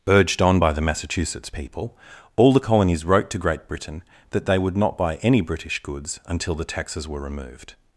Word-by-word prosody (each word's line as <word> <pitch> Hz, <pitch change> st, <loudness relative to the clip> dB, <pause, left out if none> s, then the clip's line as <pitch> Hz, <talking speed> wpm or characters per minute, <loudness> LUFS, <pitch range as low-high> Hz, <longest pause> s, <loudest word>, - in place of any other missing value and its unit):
Urged 95 Hz, -3 st, +5 dB
on 90 Hz, 0 st, +5 dB
by 85 Hz, -3 st, +4 dB
the 75 Hz, -, -5 dB
Massachusetts 80 Hz, -1 st, -3 dB
people, -, -, -11 dB, 0.4 s
all 135 Hz, -, +8 dB
the 135 Hz, -, +6 dB
colonies 100 Hz, -10 st, +2 dB
wrote 95 Hz, +4 st, +2 dB
to -, -, -4 dB
Great -, -, -2 dB
Britain 80 Hz, +4 st, -11 dB, 0.3 s
that -, -, -3 dB
they 95 Hz, -1 st, +3 dB
would 95 Hz, +1 st, -2 dB
not 105 Hz, -, +1 dB
buy 85 Hz, -4 st, -2 dB
any 125 Hz, +1 st, +5 dB
British 80 Hz, -3 st, -5 dB
goods 75 Hz, +3 st, -8 dB
until 85 Hz, 0 st, -3 dB
the 80 Hz, +1 st, -6 dB
taxes 80 Hz, -1 st, -7 dB
were 75 Hz, -2 st, -8 dB
removed. 70 Hz, -3 st, -12 dB
85 Hz, 195 wpm, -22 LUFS, 75-95 Hz, 0.4 s, all